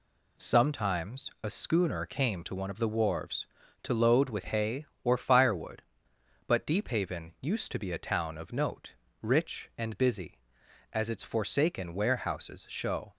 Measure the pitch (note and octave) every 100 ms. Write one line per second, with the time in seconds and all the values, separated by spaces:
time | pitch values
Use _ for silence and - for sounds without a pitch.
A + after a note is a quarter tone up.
0 | _ _ _ - - A#2+ C#3+ D3 G#2 F2+
1 | F#2 C3 - - G#2+ - - E3 E3+ F2
2 | - - B2+ F#2 E2+ F#2+ F#2+ G2+ A2+ A2
3 | G#2+ E2+ - - - _ - _ - A#2
4 | A#2 A#2+ C3+ G#2 - G#2+ G#2+ C3 D3+ _
5 | - B2 - B2+ C3 F#2 - - _ _
6 | _ _ _ _ - A#2+ - F3+ - A2+
7 | F#2+ F2 E2 - C3+ G#3+ - - F#2+ E2+
8 | - F2+ E2 D#2+ E2 A#2+ D3 - - _
9 | _ _ A2 C3+ - - - - A2+ A2
10 | B2+ A2 E2+ _ _ _ _ - _ A2
11 | A2 A2+ - A2+ G2+ - E3 - F2 F2
12 | G#2+ B2 F#2 D2+ - F2+ - - A2 F2+
13 | -